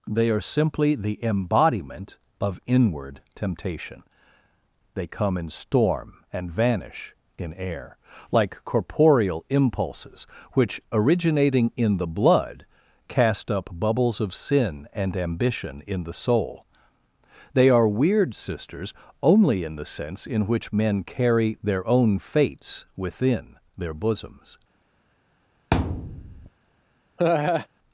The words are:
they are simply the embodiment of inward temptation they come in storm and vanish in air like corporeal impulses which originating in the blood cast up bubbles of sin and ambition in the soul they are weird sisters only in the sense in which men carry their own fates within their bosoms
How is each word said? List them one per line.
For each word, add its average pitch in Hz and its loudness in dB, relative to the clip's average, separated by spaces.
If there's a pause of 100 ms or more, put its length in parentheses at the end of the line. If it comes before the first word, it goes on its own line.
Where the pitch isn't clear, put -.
they 113 0
are 107 0
simply 151 0
the 107 -6
embodiment 101 0 (220)
of 101 -4
inward 82 2 (140)
temptation - -8 (960)
they 92 -4
come 95 -2
in 82 -6
storm 90 -2
and 92 -6
vanish 107 -2 (220)
in 82 -8
air 87 -10 (320)
like 110 0
corporeal 113 2
impulses 123 -2 (280)
which - 0 (100)
originating 143 2
in 107 2
the 85 -2
blood 85 0 (440)
cast 117 0
up 98 -2
bubbles 110 0
of 101 -4
sin 92 -2
and 95 -4
ambition 85 -4
in 95 -6
the 82 -10
soul 98 -2 (880)
they 131 6
are 120 6
weird 147 0
sisters - -10 (280)
only 147 6
in 78 -6
the 76 -6
sense 80 -6
in 101 -2
which - -2
men 104 0
carry 117 0
their 95 -2
own 110 4
fates - -2 (100)
within 95 -2 (220)
their 82 -6
bosoms - -6 (3250)